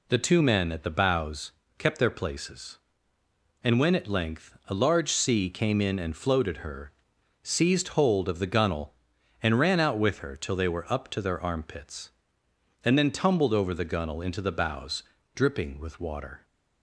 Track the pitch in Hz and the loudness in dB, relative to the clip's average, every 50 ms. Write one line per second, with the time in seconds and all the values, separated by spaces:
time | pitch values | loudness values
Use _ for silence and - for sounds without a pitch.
0 | _ _ 127 117 - - 180 170 156 131 110 98 90 82 82 80 - 90 80 - | _ _ -2 0 2 4 4 4 6 4 4 4 2 0 -4 -4 -4 -2 0 2
1 | 98 95 87 85 80 78 76 - - - _ _ _ _ _ _ - 156 - - | 2 4 2 0 -2 -4 -8 -10 -12 -16 _ _ _ _ _ _ -2 -2 0 2
2 | 127 110 - - - 80 69 67 - - - - - - - _ _ _ _ _ | 0 0 0 -2 -6 -6 -6 -8 -12 -14 -14 -16 -16 -18 -18 _ _ _ _ _
3 | _ _ _ _ _ _ _ _ _ _ _ _ - 123 117 120 143 170 185 165 | _ _ _ _ _ _ _ _ _ _ _ _ 0 2 4 4 4 2 2 0
4 | - 110 101 92 85 80 80 - - - - _ _ - 101 98 123 147 170 170 | -2 -2 -2 -2 -2 -2 -6 -10 -14 -20 -20 _ _ -6 -2 0 2 2 2 2
5 | 156 - - - - - 120 107 92 90 - - 113 107 107 104 101 98 95 95 | 0 0 -2 -2 0 2 2 2 2 0 -2 -2 0 2 2 2 2 0 0 -2
6 | 85 80 80 - - 131 131 135 117 95 80 - - 78 69 69 73 71 _ _ | -4 -6 -6 -4 0 2 2 2 2 -2 -4 -6 -8 -10 -10 -10 -14 -16 _ _
7 | _ _ _ _ _ _ _ _ _ - - - 160 175 190 180 185 - - 160 | _ _ _ _ _ _ _ _ _ -6 0 2 2 4 2 0 -2 -2 2 4
8 | 147 123 104 98 90 95 85 82 98 90 - 113 110 101 82 73 76 - _ _ | 4 4 4 2 0 -2 -2 -2 -4 0 2 2 4 4 0 -2 -6 -10 _ _
9 | _ _ _ _ _ _ _ _ - 113 113 120 147 185 190 170 160 151 117 107 | _ _ _ _ _ _ _ _ 2 2 4 4 4 2 2 2 2 0 0 2
10 | 107 104 90 - - 69 69 - - - 98 90 92 90 85 85 - - 120 131 | 0 0 0 -2 -10 -12 -10 -10 -6 -4 0 0 0 0 0 -2 -2 -4 -4 -4
11 | - - - 113 98 95 90 82 85 87 85 80 78 - - - - _ - - | -4 -6 -8 -4 -2 -2 -2 -2 -2 -4 -4 -4 -6 -10 -14 -16 -16 _ -16 -16
12 | - - _ _ _ _ _ _ _ _ _ _ _ _ _ _ - 120 127 147 | -16 -16 _ _ _ _ _ _ _ _ _ _ _ _ _ _ 2 2 4 4
13 | 147 143 135 - - 190 190 175 147 120 107 104 98 90 90 - 90 82 95 85 | 4 2 0 2 2 2 4 4 2 4 4 2 2 0 -2 -4 -4 -2 -2 -2
14 | 85 80 73 82 87 92 87 107 92 95 85 92 85 78 73 69 67 67 - - | -2 -4 -4 -4 -4 -4 -4 -2 -4 -2 0 0 -2 -2 -2 -8 -8 -10 -10 -10
15 | - _ _ _ _ _ _ - 131 139 - - 85 71 67 69 76 80 - - | -12 _ _ _ _ _ _ 0 0 0 0 -2 -6 -6 -8 -10 -10 -12 -10 -8
16 | 85 80 76 73 69 67 - - _ _ _ _ _ _ _ _ | -8 -6 -6 -8 -8 -10 -16 -18 _ _ _ _ _ _ _ _